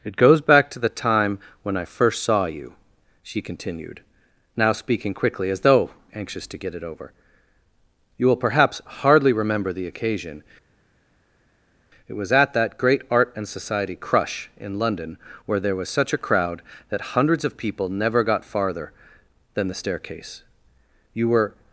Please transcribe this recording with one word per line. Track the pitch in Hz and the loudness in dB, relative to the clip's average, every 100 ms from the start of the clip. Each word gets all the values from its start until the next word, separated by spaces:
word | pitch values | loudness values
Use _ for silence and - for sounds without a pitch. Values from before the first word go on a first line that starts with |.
"It | 107 | -8
goes | 98 123 156 | 4 6 6
back | 147 143 139 | 6 6 6
to | 127 | -2
the | 117 | -4
time | - 120 110 104 95 - _ | -2 2 2 2 -2 -10 _
when | 101 95 | -4 -4
I | |
first | 87 - 117 - | -6 0 0 2
saw | - 107 | 0 0
you," | 87 78 64 - _ _ _ _ | 0 -6 -14 -18 _ _ _ _
she | - 107 | -8 -8
continued, | - 87 - 82 80 - _ _ _ _ _ - | -8 -10 -8 -8 -12 -16 _ _ _ _ _ 0
now | 110 | 0
speaking | 110 - 113 104 | 0 -2 -2 -2
quickly | 95 120 - 95 | -2 -2 -2 -4
as | 95 | 2
though | 139 131 90 - _ | 4 4 2 -8 _
anxious | 107 95 90 - | -12 -10 -10 -12
to | 82 | -10
get | 95 | -8
it | 85 | -8
over | 82 78 - _ _ _ _ _ _ _ _ _ _ - | -10 -12 -16 _ _ _ _ _ _ _ _ _ _ 0
"You | |
will | 123 123 | 2 2
perhaps | 117 131 143 - | 2 4 2 2
hardly | - - 139 151 139 | -16 -2 4 6 6
remember | 110 107 107 95 | 2 0 -2 -2
the | 90 | -6
occasion. | 87 - 113 104 87 73 - - _ _ _ _ _ _ _ _ _ _ _ _ _ _ - | -8 -6 -4 -4 -8 -14 -20 -20 _ _ _ _ _ _ _ _ _ _ _ _ _ _ -12
It | |
was | 104 95 | -8 0
at | 131 143 | 2 2
that | 117 113 - | 0 -2 0
great | 127 131 - | 0 0 2
art | 120 123 | 2 2
and | - 101 | -4 -10
society | 95 - 104 98 87 | -10 -6 -4 -4 -8
"crush" | - 117 80 - - _ | 0 0 0 -10 -14 _
in | 104 98 | -10 -4
London | 113 90 82 82 - - - | -2 -2 -8 -14 -20 -16 -4
where | 101 | -2
there | 98 | 0
was | 95 90 | -2 -2
such | - 139 | -2 0
a | 147 | -2
crowd | - 101 87 85 - - _ | 0 2 2 -6 -14 -20 _
that | 101 - - | -8 -2 2
hundreds | 147 160 | 2 2
of | 143 - | -2 -4
people | 110 95 95 | -8 -4 -4
never | 95 110 117 | -2 0 2
got | 110 104 - | 0 -2 -2
farther | 104 95 82 73 _ - - _ _ _ - | -4 -2 -4 -10 _ -20 -20 _ _ _ -4
than | 98 | -4
the | |
staircase. | 90 101 87 - 82 - - _ _ _ _ _ _ _ | -4 -6 -6 -8 -14 -14 -20 _ _ _ _ _ _ _
You | 113 117 | -2 2
were | 117 104 - _ | 2 2 -4 _